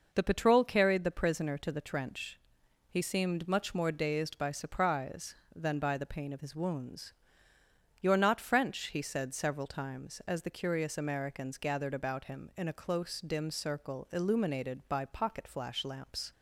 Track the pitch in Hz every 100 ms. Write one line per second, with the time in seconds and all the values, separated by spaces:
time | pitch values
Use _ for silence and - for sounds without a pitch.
0 | _ - 190 190 226 240 247 214 196 190
1 | 175 - 170 160 156 143 - 147 - 147
2 | 131 - - - _ _ _ _ _ 180
3 | 170 190 185 175 170 196 - 180 165 156
4 | 151 151 156 - 143 147 - - 185 147
5 | 131 - - - _ - 160 147 147 139
6 | 143 156 143 139 143 156 180 156 123 -
7 | - _ _ _ _ _ _ _ _ _
8 | 185 196 196 233 - 254 220 - - 151
9 | - 139 131 - 151 143 135 - 135 131
10 | 147 - - 170 170 - 180 165 156 -
11 | 147 143 139 - 131 135 147 143 139 135
12 | 131 131 - 139 - - 170 - - 175
13 | 175 - 160 156 156 - 151 147 - 131
14 | - 175 180 226 185 135 131 127 - 139
15 | 139 - 226 - - 139 123 - 139 135
16 | 131 - - _